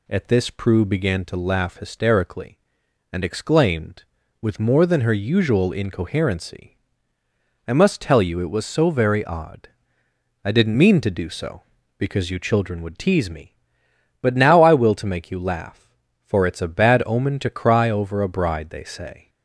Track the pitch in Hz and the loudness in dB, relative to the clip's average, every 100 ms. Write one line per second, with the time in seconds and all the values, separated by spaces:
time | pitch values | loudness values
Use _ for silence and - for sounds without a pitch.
0 | _ 101 - 120 - - 120 113 104 98 | _ -8 0 0 0 -4 2 2 2 0
1 | 98 95 90 90 90 95 87 - - - | 0 -2 -4 -6 -2 -2 -2 -8 -18 -4
2 | 113 107 90 - - _ _ _ _ _ | 0 2 0 -10 -16 _ _ _ _ _
3 | _ 92 90 - - 160 113 82 82 - | _ -8 -6 -8 0 2 4 0 -8 -18
4 | _ _ _ _ 110 - 113 139 175 170 | _ _ _ _ -8 -4 0 2 2 0
5 | 117 104 104 190 160 101 92 - 98 95 | 0 -2 -2 -2 2 2 0 -4 -8 -8
6 | 87 147 156 85 - - - _ _ _ | -6 -2 -2 -4 -8 -18 -20 _ _ _
7 | _ _ _ _ _ _ - 135 202 - | _ _ _ _ _ _ -2 4 4 2
8 | - 131 90 85 87 104 - - 165 143 | 2 2 2 -2 -4 -4 -4 -2 0 2
9 | 107 104 - 82 82 - - _ _ _ | 2 0 -4 -10 -10 -18 -20 _ _ _
10 | _ _ _ _ 101 110 110 110 196 185 | _ _ _ _ 0 2 2 4 6 4
11 | 110 87 80 - - - _ _ _ _ | 0 -6 -10 -10 -12 -14 _ _ _ _
12 | 101 104 90 92 - 107 90 85 82 - | -4 -4 -4 -6 -2 -2 -2 -8 -10 -4
13 | - 180 95 78 - _ _ _ _ _ | 0 0 -2 -10 -18 _ _ _ _ _
14 | _ _ 127 127 135 170 160 151 117 101 | _ _ -2 4 6 8 8 6 4 2
15 | 104 87 - 92 92 85 - _ _ _ | -4 -6 -6 -6 -6 -6 -10 _ _ _
16 | _ _ _ 101 90 - 87 82 110 123 | _ _ _ 0 0 -2 -6 2 4 4
17 | - 117 139 139 - - 117 117 117 104 | 2 -2 -2 -4 -6 -2 2 2 2 -2
18 | 98 101 101 92 85 78 80 76 73 - | -2 -4 -4 -2 -2 -4 -8 -14 -16 -14
19 | 80 60 _ _ | -16 -16 _ _